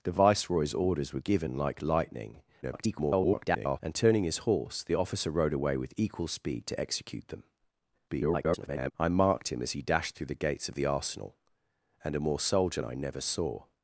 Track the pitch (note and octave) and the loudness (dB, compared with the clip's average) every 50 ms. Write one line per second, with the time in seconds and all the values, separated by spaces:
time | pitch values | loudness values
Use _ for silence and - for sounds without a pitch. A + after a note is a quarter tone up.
0 | _ F#2 F2 F#2 G2 G2+ G#2 - - - F2 E2 D2 D2 - - F2+ F#2 F2 D2 | _ -2 4 6 8 8 8 6 2 0 0 0 2 0 0 0 2 2 2 0
1 | C#2+ C2+ - C2+ - - G2+ F#2 E2 C2+ B1+ C2+ C#2+ C#2+ C2+ - C#2+ D2+ D#2+ D#2+ | -2 -4 -4 -6 0 2 0 2 2 -2 -2 -2 -2 -2 -2 -2 0 2 2 2
2 | D#2+ - - B1 G#1+ G#1+ A1 - _ _ _ _ - B1+ - - - A2+ - - | 2 -2 -6 -10 -10 -12 -14 -20 _ _ _ _ -8 -8 -8 -2 -4 -4 -2 0
3 | D2 D2 C#2+ F#2+ F#2 F2+ G2 - - - E2+ C2 G#1 C#2 C#2 - - E2 - - | 0 2 2 4 4 4 2 2 2 0 0 0 0 -2 -4 -2 -4 -6 -2 4
4 | - A2+ A2 G#2+ F#2+ E2 D#2+ - - A#2+ G#2 D#2 A#1+ - - - - - E2+ E2 | 4 6 6 6 2 0 -2 -2 0 2 2 2 0 -4 -10 -10 -2 0 2 2
5 | F2+ - - G2+ - E2 D2+ E2+ D#2 D2+ D2 C#2 C#2+ C#2+ C#2 C2 B1+ C2 - - | 2 0 -2 -4 -4 0 2 2 2 2 2 0 0 0 0 0 -4 -4 -2 -2
6 | A2 G2 - - E2+ D#2+ - - - D#2+ C2 A#1 - - - - C#2+ - - - | -2 -2 0 -4 -6 -6 -6 -6 -6 -6 -6 -4 -6 -8 -4 -4 -4 -4 -4 -8
7 | - - - - - - - - - _ _ _ _ _ _ _ _ _ _ _ | -8 -8 -10 -10 -10 -10 -14 -14 -14 _ _ _ _ _ _ _ _ _ _ _
8 | _ _ - C#2 - D2+ E2+ D#2 - - F2 - - - C#2 - C2 - _ - | _ _ -4 0 2 2 2 2 2 0 0 0 -2 -6 -6 -4 -4 -6 _ 0
9 | D#2+ E2+ F2+ F#2 F#2+ G2 - - - - C#2 A#1+ B1 B1+ - C#2 C2 - D#2+ E2 | 2 4 6 6 6 6 4 2 0 -4 -4 -2 -4 -4 -4 -6 0 2 2 2
10 | - - - - D#2 B1+ C#2+ - D2+ D2+ C#2+ - - - - C#2+ C#2 C#2 C#2+ C#2 | 0 -2 -8 -8 -8 -8 -4 -2 -2 -2 -2 -2 -6 -8 -4 -2 0 0 0 0
11 | - - - - G1+ G1+ _ _ _ _ _ _ _ _ _ _ _ _ _ _ | -2 -6 -8 -10 -12 -14 _ _ _ _ _ _ _ _ _ _ _ _ _ _
12 | - D#2 D2 D2 D2+ D#2 D2 C#2+ - - G#2 F#2+ F#2+ F2 - D#2 B1+ A#1 B1 C2+ | -8 -4 -4 0 0 0 0 0 0 2 2 2 2 2 0 -4 -6 -6 -6 -6
13 | C#2 C#2 - C#2+ - - - - E2+ D2 G#1+ - - _ _ _ | -6 -6 -6 -6 -6 -6 -4 -2 -2 -4 -4 -8 -12 _ _ _